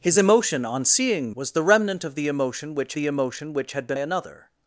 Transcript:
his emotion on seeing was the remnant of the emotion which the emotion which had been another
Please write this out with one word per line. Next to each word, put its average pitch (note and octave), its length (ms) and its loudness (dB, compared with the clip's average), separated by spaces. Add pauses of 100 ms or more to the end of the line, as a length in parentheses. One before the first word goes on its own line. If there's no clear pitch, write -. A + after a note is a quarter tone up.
his F3 160 2
emotion G3 480 4
on B2+ 180 -4
seeing F3 520 0
was C3 160 -8
the E3 100 0
remnant G3 420 4
of D3 120 -8
the D3 120 -4
emotion C#3+ 460 -2
which C#3 220 -4
the D3 120 -4
emotion C#3+ 460 -2
which C#3+ 220 -4
had C3 160 -6
been C3+ 100 -2
another C#3+ 520 -6 (160)